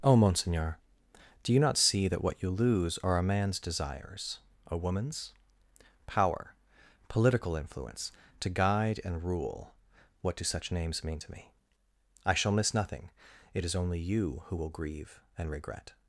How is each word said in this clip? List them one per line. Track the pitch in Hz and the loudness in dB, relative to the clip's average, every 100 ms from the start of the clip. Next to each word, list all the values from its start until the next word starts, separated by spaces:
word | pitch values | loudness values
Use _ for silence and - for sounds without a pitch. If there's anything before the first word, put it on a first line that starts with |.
Oh, | 139 | 8
monseigneur, | 123 101 87 92 82 80 78 _ _ _ - - _ | 8 8 4 0 0 -2 -6 _ _ _ -20 -20 _
do | - | 2
you | 123 | 4
not | 147 - | 4 4
see | - 101 95 | 2 2 0
that | 90 | 0
what | 87 - | -2 -2
you | 92 | -4
lose | 92 123 104 85 - | 0 2 2 0 -2
are | 92 90 | 0 2
a | |
man's | 92 101 101 92 | 2 0 0 -4
desires, | - 82 71 69 - 98 - - _ _ | -6 -6 -6 -8 -12 -12 -10 -12 _ _
a | - | -8
woman's? | 85 90 95 131 156 - _ _ _ _ - - _ - | -4 -2 -2 -4 -8 -12 _ _ _ _ -20 -20 _ -4
Power, | - 95 - - _ _ _ - _ _ | 2 2 2 -10 _ _ _ -20 _ _
political | 113 120 120 90 | 4 6 4 0
influence, | 80 - - 60 - - - - - | -4 -4 -10 -10 -10 -14 -14 -20 -8
to | 98 | -4
guide | 90 95 104 110 107 | 2 4 4 0 -2
and | - 85 | -4 -4
rule | 87 87 69 - - _ _ - - _ | -2 -2 -2 -6 -14 _ _ -20 -20 _
what | 92 | -4
do | - | -2
such | 82 87 - | -4 -4 -4
names | 87 82 80 | -4 -4 -4
mean | 80 78 | -6 -8
to | - | -10
me? | 82 - _ _ _ _ _ _ _ | -18 -20 _ _ _ _ _ _ _
I | 98 | 0
shall | 92 107 | 2 2
miss | 101 104 | 2 2
nothing; | 113 98 - 87 _ - - - | 0 -2 -8 -14 _ -20 -20 -8
it | - | -4
is | 85 | -2
only | 92 90 87 | 0 0 -2
you | 85 110 90 64 | -2 0 0 -4
who | - | -8
will | 85 80 | -6 -6
grieve | 78 78 76 - - _ - | -6 -8 -8 -14 -18 _ -8
and | 80 | -6
regret." | 76 - - - - | -6 -10 -14 -16 -20